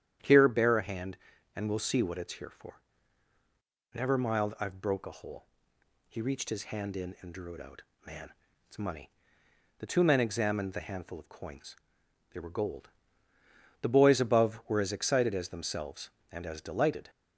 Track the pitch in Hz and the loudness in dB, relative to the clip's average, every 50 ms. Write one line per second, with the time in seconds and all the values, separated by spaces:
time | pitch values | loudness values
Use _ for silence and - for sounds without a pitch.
0 | _ _ _ _ - - 143 139 139 135 110 117 113 117 117 110 98 101 98 90 | _ _ _ _ 4 8 10 10 10 8 4 4 4 4 4 2 0 -4 -8 -6
1 | 90 95 95 - _ - _ _ _ _ _ 104 104 107 104 110 - - - 131 | -6 -8 -10 -10 _ -20 _ _ _ _ _ -4 -2 -2 -2 -2 -2 0 0 0
2 | 107 85 87 90 87 - - - 76 71 - _ - - - _ _ _ _ _ | 0 0 -2 -6 -6 -10 -10 -12 -12 -14 -14 _ -18 -18 -18 _ _ _ _ _
3 | _ _ _ _ _ _ _ _ _ _ _ _ _ _ _ _ _ _ - - | _ _ _ _ _ _ _ _ _ _ _ _ _ _ _ _ _ _ -8 -6
4 | 127 131 135 127 127 113 113 107 104 104 104 - 104 98 92 95 - 104 98 95 | -2 0 0 0 0 0 0 0 0 0 -2 -6 -8 -8 -6 -4 -2 0 0 0
5 | - 95 80 - - 76 73 - _ _ _ _ _ _ _ _ _ _ _ _ | -4 -12 -14 -12 -14 -12 -14 -14 _ _ _ _ _ _ _ _ _ _ _ _
6 | _ _ - 113 110 131 139 131 - - 113 101 - - 107 107 101 101 95 95 | _ _ -8 -6 -4 -4 -4 -4 -4 -6 -6 -6 -6 -8 -6 -6 -6 -4 -4 -6
7 | 90 90 92 - - 87 85 95 87 87 85 76 67 69 67 - - _ _ _ | -6 -6 -8 -12 -14 -12 -12 -10 -10 -10 -10 -12 -12 -14 -16 -20 -20 _ _ _
8 | _ 78 78 76 73 71 - _ _ _ _ _ _ _ - - 104 95 80 76 | _ -16 -14 -14 -14 -16 -18 _ _ _ _ _ _ _ -10 -6 -6 -6 -6 -8
9 | - _ _ _ _ _ _ _ _ _ _ _ _ _ _ _ 110 - - 175 | -14 _ _ _ _ _ _ _ _ _ _ _ _ _ _ _ -10 -2 2 4
10 | 180 165 143 131 120 110 - 120 110 104 104 104 98 95 95 98 - - 98 92 | 4 6 6 4 2 0 0 0 0 0 0 0 -2 -4 -6 -8 -8 -6 -8 -8
11 | 85 - 92 80 - _ - - - 78 71 67 - - - _ _ _ _ _ | -8 -8 -12 -12 -12 _ -16 -12 -12 -12 -12 -14 -18 -20 -20 _ _ _ _ _
12 | _ _ _ _ _ _ _ 90 80 85 87 - 107 95 71 67 - - _ _ | _ _ _ _ _ _ _ -10 -10 -6 -4 -4 -4 -4 -4 -10 -16 -20 _ _
13 | _ _ _ _ _ _ _ _ _ _ _ - - - _ _ - 120 117 139 | _ _ _ _ _ _ _ _ _ _ _ -20 -20 -20 _ _ -4 4 6 8
14 | 139 139 135 117 127 107 120 113 113 110 107 113 - - 110 107 101 90 101 92 | 8 8 8 6 4 4 6 4 4 4 0 -8 -6 -2 0 0 0 0 -2 -4
15 | - - 139 127 120 113 98 92 85 - - 85 80 - - 85 76 71 71 - | -2 0 2 2 2 2 0 -2 -6 -6 -10 -10 -8 -6 -6 -6 -6 -8 -10 -14
16 | - - _ _ _ _ - 85 87 85 78 80 _ 85 82 101 139 160 - - | -18 -18 _ _ _ _ -12 -10 -8 -8 -10 -10 _ -8 -2 0 0 0 0 -4
17 | 71 - _ _ _ _ _ | -14 -16 _ _ _ _ _